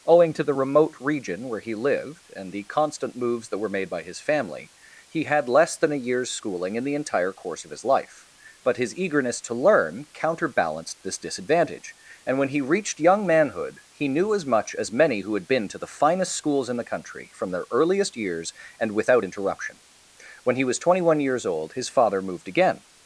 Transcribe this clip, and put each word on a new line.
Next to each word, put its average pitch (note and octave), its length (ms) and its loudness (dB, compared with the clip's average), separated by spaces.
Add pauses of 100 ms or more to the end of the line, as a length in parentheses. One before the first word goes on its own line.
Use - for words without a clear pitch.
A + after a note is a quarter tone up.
Owing E3 280 8
to D#3 100 -4
the C#3+ 120 0
remote C#3+ 440 2
region B2 520 -4
where G#2 100 -6
he A2+ 160 -6
lived B2 580 -2
and F#2+ 200 -12
the G2+ 100 -8
constant D3 540 -4
moves A#2+ 320 -4
that G2+ 80 -4
were G#2 100 -4
made G2 220 -4
by F2 120 -6
his E2+ 180 -14
family, A2 520 -4 (380)
he D#3 140 -4
had C3+ 260 0
less D3+ 280 4
than D#3 140 2
a C#3+ 80 -4
year's B2 320 -2
schooling F#2 440 -4
in B2 100 -4
the C#3+ 80 -2
entire F#2+ 400 -2
course - 320 -10
of D2 60 -16
his D2 120 -14
life, - 460 0 (340)
but A#2+ 140 2
his A#2+ 180 -2
eagerness C#3+ 460 -2
to - 120 -8
learn B2 600 2
counterbalanced F#2+ 920 -2
this F#2 140 -8
disadvantage - 760 -2 (300)
and C3 120 0
when C#3 100 2
he C#3+ 140 -2
reached E3+ 380 -2
young F#3+ 260 4
manhood A2 540 0 (100)
he D3 180 -4
knew F3+ 260 0
as F#3 120 -2
much A2+ 280 2
as G2+ 180 -6
many B2+ 280 2
who G2+ 140 -4
had F#2+ 140 -2
been A#2 200 0
to F#2 100 -12
the - 100 -10
finest F3 440 0
schools C#3 380 0
in A#2+ 80 -2
the A#2 60 -6
country - 500 -10
from F#2+ 180 -6
their F2 180 -4
earliest F3 460 2
years F2 380 -4 (260)
and A2 140 -2
without A2 320 4
interruption. F#2+ 580 -6 (640)
When B2 140 2
he C3+ 80 0
was B2 120 0
twenty F3+ 240 2
one D#3+ 200 4
years B2+ 260 0
old D#2 260 -4
his - 160 -8
father G2+ 320 4
moved F#2 260 -8
again. C3 360 2 (220)